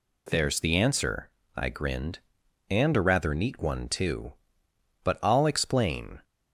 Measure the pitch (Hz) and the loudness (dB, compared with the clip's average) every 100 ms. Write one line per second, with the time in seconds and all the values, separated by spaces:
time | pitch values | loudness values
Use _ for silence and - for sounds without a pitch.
0 | _ _ - 85 73 - 80 85 123 - | _ _ -2 0 2 0 0 2 2 0
1 | 64 - - _ _ - 65 - 71 64 | -2 -4 -10 _ _ -6 -6 -4 -4 -4
2 | 73 - _ _ _ _ _ 98 151 113 | -6 -8 _ _ _ _ _ 0 2 2
3 | 87 92 78 73 110 - 80 64 62 - | 4 2 2 0 -2 -2 -4 -4 -6 -2
4 | 92 58 58 - _ _ _ _ _ _ | -2 -2 -8 -16 _ _ _ _ _ _
5 | - - 98 123 156 - - 127 101 62 | -4 0 4 4 4 0 0 2 0 -2
6 | 53 - _ _ _ | -10 -16 _ _ _